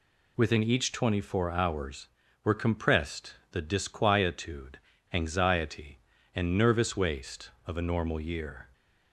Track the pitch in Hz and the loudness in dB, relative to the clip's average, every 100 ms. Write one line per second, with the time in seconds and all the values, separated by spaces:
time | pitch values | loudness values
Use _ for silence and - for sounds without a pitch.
0 | _ _ _ - 110 113 110 127 - - | _ _ _ 0 4 4 2 0 0 -2
1 | 120 101 - 98 87 87 90 76 69 71 | 0 0 0 -2 0 0 0 -2 -8 -12
2 | - _ _ _ 104 104 117 107 - 107 | -20 _ _ _ 0 2 2 2 4 4
3 | 71 - - - _ 90 78 98 - - | 2 -12 -16 -20 _ -8 -2 -2 -4 0
4 | 107 101 90 - - 71 67 - _ _ | 4 4 2 -2 -10 -12 -14 -20 _ _
5 | _ 90 80 85 92 90 78 - 73 69 | _ -4 -2 2 2 2 -2 -10 -18 -20
6 | _ _ _ 92 87 92 117 113 113 - | _ _ _ -4 0 4 4 4 0 0
7 | 90 69 - - - _ - 82 85 87 | -2 -2 -10 -16 -18 _ -8 -6 -2 -2
8 | 82 80 80 82 76 67 - _ _ _ | -2 -4 -6 -6 -8 -12 -20 _ _ _
9 | _ | _